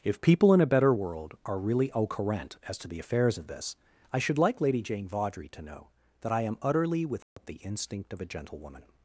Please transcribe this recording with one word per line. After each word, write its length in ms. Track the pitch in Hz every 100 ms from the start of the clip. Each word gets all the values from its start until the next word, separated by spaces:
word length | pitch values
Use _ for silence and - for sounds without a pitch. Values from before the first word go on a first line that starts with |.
"If 180 | 104 -
people 320 | - 170 202
in 80 | 185
a 40 |
better 280 | 151 135 135
world 440 | 117 92 82 78 -
are 140 | - 98
really 320 | 101 123 131
au 140 | 117 104
courant 500 | - 104 104 - - -
as 80 | -
to 100 | 82
the 100 | 82
affairs 400 | - 120 123 92
of 80 | 78
this, 300 | 65 - - _ _ _
I 60 | 131
should 200 | - 147
like 220 | 175 254
Lady 220 | 143 127
Jane 260 | 101 104 98
Vawdrey 400 | 104 104 95 73
to 140 | -
know 260 | 76 80 - _ _ _
that 120 | 113
I 100 | 113
am 160 | 110 113
utterly 440 | 139 156 165 165 160
without 400 | 110 _ - -
the 100 | 80
instinct 560 | 95 104 - 101 95
of 80 | 95
a 60 | 87
gentlewoman." 580 | 82 73 76 73 69 - _